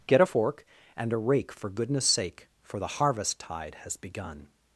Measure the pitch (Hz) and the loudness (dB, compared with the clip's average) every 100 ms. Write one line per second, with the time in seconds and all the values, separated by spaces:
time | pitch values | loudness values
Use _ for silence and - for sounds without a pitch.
0 | - 156 185 123 113 - _ _ - - | 6 6 6 4 0 -2 _ _ -16 -6
1 | 117 113 110 135 - - 104 98 117 139 | -2 0 2 2 0 -10 -8 -4 -2 0
2 | - - 87 - - _ - 107 92 - | 2 0 -2 -8 -20 _ -10 -6 -6 2
3 | 147 110 95 - - 82 78 - 87 - | 2 2 -4 -6 -10 -10 -10 -12 -14 -12
4 | 95 101 76 73 71 _ _ | -10 -10 -10 -14 -18 _ _